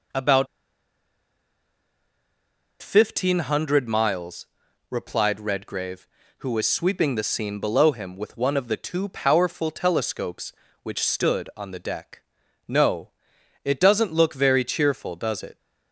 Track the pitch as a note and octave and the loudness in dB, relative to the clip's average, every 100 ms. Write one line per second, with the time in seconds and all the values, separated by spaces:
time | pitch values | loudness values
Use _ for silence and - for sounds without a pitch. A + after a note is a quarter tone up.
0 | _ C3+ B2+ C3+ C3+ _ _ _ _ _ | _ -4 2 2 2 _ _ _ _ _
1 | _ _ _ _ _ _ _ _ _ _ | _ _ _ _ _ _ _ _ _ _
2 | _ _ _ _ _ _ _ _ - G3+ | _ _ _ _ _ _ _ _ 4 4
3 | A3 - F#3 F3+ B2+ D3+ D3+ C#3+ A#2+ A2 | 4 0 0 0 0 -2 2 0 2 2
4 | A2 F#2 F2+ - - _ _ _ _ B2 | 2 0 -6 -12 -18 _ _ _ _ -8
5 | - A#2+ G#2 G#2 G#2 G2 G2 F#2+ F#2 F#2 | -2 0 0 0 -4 -4 -4 -6 -6 -8
6 | _ _ _ _ C3 A2+ - - F3 F#3 | _ _ _ _ -4 -2 -2 0 -2 0
7 | D3+ A#2 G#2 - G#2 G#2 G#2+ A#2+ D#3 A#2 | 0 0 -4 -4 -4 -4 0 4 4 2
8 | F#2 F#2 G#2 - B2+ D3 B2 G#2+ - F3+ | -10 -8 -10 -2 -2 -2 -2 -6 -4 -4
9 | G3 - C3+ D#3+ F3+ - D#3+ - F3+ E3 | -4 -2 2 4 2 -2 -6 -2 0 0
10 | - - F#2+ F2+ - _ _ _ A2 G#2 | -2 -6 -6 -6 -14 _ _ _ -8 -4
11 | - - E3+ G2+ E2+ - G2+ F#2 F#2+ F2 | -4 0 0 0 -4 -10 -10 -6 -6 -6
12 | - - _ _ _ _ - C3+ C3+ F2 | -8 -20 _ _ _ _ -4 2 2 0
13 | F#2 _ _ _ _ _ C3+ C#3+ F#3 G3+ | -10 _ _ _ _ _ -4 4 4 4
14 | A3 D#3+ E3 C3+ C#3 C3 B2 - D3 C3+ | 0 2 2 4 2 2 0 0 0 0
15 | F#2+ F2 A2+ G#2+ E2 - _ _ _ | -8 -4 -4 -4 -8 -16 _ _ _